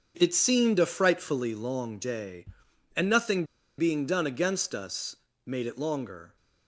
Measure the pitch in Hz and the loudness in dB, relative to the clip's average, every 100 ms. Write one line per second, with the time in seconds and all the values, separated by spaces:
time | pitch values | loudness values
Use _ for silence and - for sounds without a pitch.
0 | _ - 175 - - 247 233 190 160 - | _ 2 2 4 4 4 4 4 2 4
1 | 185 180 - 139 120 107 120 131 117 104 | 4 4 0 -2 -2 -4 -4 -4 -4 -6
2 | 123 117 98 90 - - _ _ _ - | -6 -4 -6 -12 -16 -20 _ _ _ -4
3 | 190 226 226 190 160 _ _ - 165 151 | 2 2 2 -2 -2 _ _ -2 0 0
4 | 139 180 151 123 180 196 - 110 95 - | 0 0 0 0 0 0 -4 -6 -8 -8
5 | - - _ _ - 127 117 120 156 147 | -10 -14 _ _ -8 -4 -4 -4 -4 -4
6 | 120 87 85 _ _ _ | -6 -12 -18 _ _ _